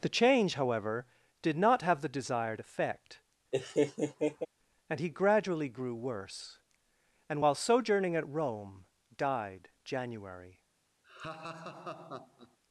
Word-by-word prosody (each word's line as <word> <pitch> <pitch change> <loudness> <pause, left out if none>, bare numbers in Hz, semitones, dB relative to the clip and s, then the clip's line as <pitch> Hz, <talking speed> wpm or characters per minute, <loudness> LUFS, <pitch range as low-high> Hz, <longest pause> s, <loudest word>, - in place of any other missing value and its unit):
The - - -1
change, 235 - +6
however, 115 -3 -1 0.4
did 160 -2 0
not 235 +6 +6
have 175 -2 +2
the 155 - -2
desired 115 -5 -3
effect, - - -5 1.7
and 160 - -2
he 175 - -1
gradually 185 -4 +3
grew 125 0 -7
worse, 115 -7 -8 0.7
and 150 -1 -3
while 145 -1 +6
sojourning 200 - +3
at 155 -1 -1
Rome, 105 - -5 0.3
died 110 -10 -3 0.2
January. 95 -9 -9
140 Hz, 100 wpm, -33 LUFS, 110-175 Hz, 1.7 s, change